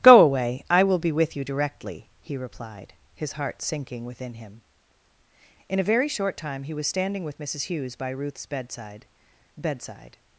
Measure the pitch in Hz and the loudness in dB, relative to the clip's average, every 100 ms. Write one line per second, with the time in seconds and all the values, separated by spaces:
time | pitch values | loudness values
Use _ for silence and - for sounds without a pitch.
0 | 254 240 156 135 120 127 - 180 196 185 | 12 12 10 4 -2 -6 2 4 4 2
1 | 170 151 156 143 135 139 143 - 110 82 | 0 0 0 -2 -4 -2 -2 -4 -10 -10
2 | - _ - 135 127 - 113 101 - _ | -14 _ -10 -8 -8 -10 -12 -12 -16 _
3 | _ - 151 - 143 - - 151 135 120 | _ -10 -8 -4 -6 -6 -8 -6 -8 -8
4 | 120 123 127 113 110 110 _ _ _ _ | -10 -10 -12 -12 -16 -18 _ _ _ _
5 | _ _ _ _ - _ _ 196 180 226 | _ _ _ _ -20 _ _ -2 2 0
6 | 285 - 196 - 156 135 139 151 147 190 | 0 -2 -4 -4 -8 -8 -8 -6 -4 -4
7 | 190 202 165 - 147 143 - 165 131 - | -4 -4 -8 -8 -10 -8 -6 -6 -6 -8
8 | 131 131 143 - - 139 123 - 107 104 | -8 -6 -8 -8 -8 -8 -8 -12 -14 -16
9 | - _ _ _ _ - 156 135 - 101 | -20 _ _ _ _ -8 -6 -6 -10 -16
10 | 117 - _ | -20 -20 _